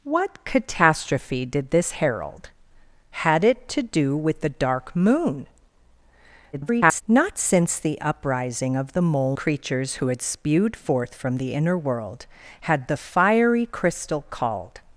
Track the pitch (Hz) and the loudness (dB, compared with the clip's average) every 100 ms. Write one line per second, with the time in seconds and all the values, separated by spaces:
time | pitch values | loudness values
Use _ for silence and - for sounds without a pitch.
0 | 285 320 381 - - - - - 165 156 | -2 -2 -2 -6 0 0 0 4 4 4
1 | - 139 - 127 127 143 135 165 175 - | -2 -4 -2 -6 -4 -4 0 0 0 0
2 | 156 107 73 - - _ - - - _ | 0 0 -8 -12 -20 _ -20 -20 -20 _
3 | _ - 170 160 214 254 - - 240 165 | _ -2 2 4 4 2 -4 -6 -2 0
4 | 139 147 156 156 156 - 131 127 - 175 | 0 0 -2 -2 -6 -2 -2 -2 -2 0
5 | 190 285 320 139 - _ _ _ _ _ | 2 2 0 -4 -12 _ _ _ _ _
6 | _ _ - - - 139 147 233 170 - | _ _ -20 -20 -16 -10 -2 4 4 2
7 | - 240 370 - - 180 170 - 156 151 | 2 4 4 -2 2 2 2 -2 -4 -2
8 | 151 156 143 127 127 117 131 131 135 180 | -4 -4 -2 -2 -4 -4 -2 -2 -2 0
9 | 175 147 131 139 - 147 - 131 131 - | 2 2 0 0 -2 -2 -2 -4 -2 -4
10 | 131 123 - - 151 156 220 - - 131 | -4 -2 -6 -6 0 2 2 -2 -2 -2
11 | 120 - 131 127 131 131 165 180 143 120 | -2 -6 -4 -2 -2 -2 0 0 -2 -4
12 | 104 120 - - - - - 151 123 196 | -6 -14 -20 -20 -20 -12 -2 -2 0 -6
13 | - 180 190 226 233 233 233 - 175 - | -2 2 4 4 4 2 -2 -2 -2 -2
14 | - 151 - - 120 101 87 - - | -6 -6 -6 -4 -4 -4 -8 -18 -20